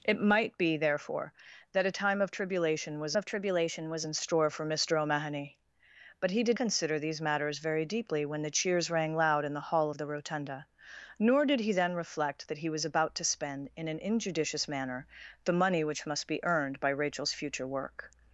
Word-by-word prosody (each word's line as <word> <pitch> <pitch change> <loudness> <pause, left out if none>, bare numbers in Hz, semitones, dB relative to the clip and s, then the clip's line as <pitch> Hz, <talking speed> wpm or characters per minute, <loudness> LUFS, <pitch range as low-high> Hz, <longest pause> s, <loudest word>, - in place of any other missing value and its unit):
It 215 0 +3
might 210 +2 +4
be, 165 -4 +3
therefore, 145 -2 -1 0.4
that 190 0 +3
a 195 - +2
time 200 +1 +1
of 195 -2 +1
tribulation 165 -6 -1
was 155 0 -2
of 205 -2 +1
tribulation 175 -6 -1
was 160 -1 -3
in 155 - -6
store 155 0 +2
for 155 +1 -6
Mister 155 +1 +2
O'Mahony, 150 -1 -2 0.6
but 185 -1 +1
he 235 +4 +3
did 240 -2 +3
consider 170 -10 +1
these 155 +1 -3
matters 150 -1 0
very 155 +1 -1
deeply 160 -5 -2
when 150 +1 -4
the 150 - -3
cheers 175 +2 +3
rang 160 -1 0
loud 155 -2 +4
in 145 0 -4
the 145 -1 -7
hall 155 -2 +3
of 150 - -5
the 150 0 -6
Rotunda; 145 -1 -7 0.5
nor 260 +7 +5
did 280 -2 +4
he 220 0 +1
then 180 -2 +2
reflect 155 -4 -4
that 155 - -5
he 165 +2 -4
was 155 0 -1
about 160 0 +1
to 170 - +3
spend 140 -2 -6
in 160 0 -7
an 155 0 -4
injudicious 180 -9 -1
manner 135 -1 -5 0.4
the 180 - +3
money 180 -2 +4
which 150 -1 -3
must 150 -1 -3
be 155 -2 -3
earned 145 -6 +1
by 140 - +3
Rachel's 145 +1 0
future 140 -3 -5
work. 135 0 -7
155 Hz, 205 wpm, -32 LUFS, 150-180 Hz, 0.6 s, nor